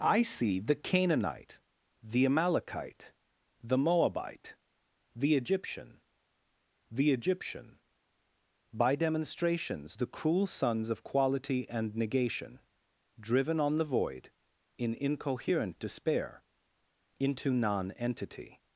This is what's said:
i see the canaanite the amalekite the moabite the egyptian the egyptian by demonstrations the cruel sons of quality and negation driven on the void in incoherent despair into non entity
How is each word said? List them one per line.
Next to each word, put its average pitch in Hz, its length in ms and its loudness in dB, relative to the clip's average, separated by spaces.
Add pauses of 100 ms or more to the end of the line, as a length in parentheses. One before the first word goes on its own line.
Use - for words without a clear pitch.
i 190 200 4
see 101 360 2
the 117 140 0
canaanite 139 880 0 (400)
the 117 240 2
amalekite 139 840 0 (500)
the 120 160 0
moabite 139 760 0 (600)
the 143 200 4
egyptian 135 680 -4 (880)
the 139 200 2
egyptian 123 680 -4 (920)
by 117 220 4
demonstrations 160 1000 -2
the 123 100 0
cruel 175 400 0
sons 113 460 0
of 107 100 -2
quality 135 680 0
and 110 280 -4
negation 113 640 -2 (600)
driven 131 400 2
on 147 180 2
the 156 120 0
void 82 400 -2 (480)
in 117 160 -2
incoherent 139 840 -2
despair 107 640 -2 (760)
into 135 340 0
non 101 420 0
entity - 680 -6 (140)